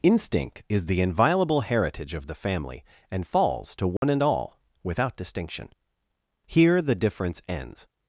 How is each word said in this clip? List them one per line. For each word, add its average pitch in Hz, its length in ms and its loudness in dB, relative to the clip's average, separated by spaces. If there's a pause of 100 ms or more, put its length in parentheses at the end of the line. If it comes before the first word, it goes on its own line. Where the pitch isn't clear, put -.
Instinct 131 640 2
is 101 160 0
the 90 160 2
inviolable 147 600 2
heritage 82 540 -2
of 69 120 -8
the 78 80 -10
family 78 500 -6 (260)
and 95 160 -4
falls 90 520 -2
to 98 100 -2
one 101 240 0
and 143 120 2
all, 107 380 -2 (220)
without 120 340 -4
distinction. - 520 -8 (800)
Here 170 360 6
the 131 140 0
difference 92 520 -2
ends. 71 380 -8 (220)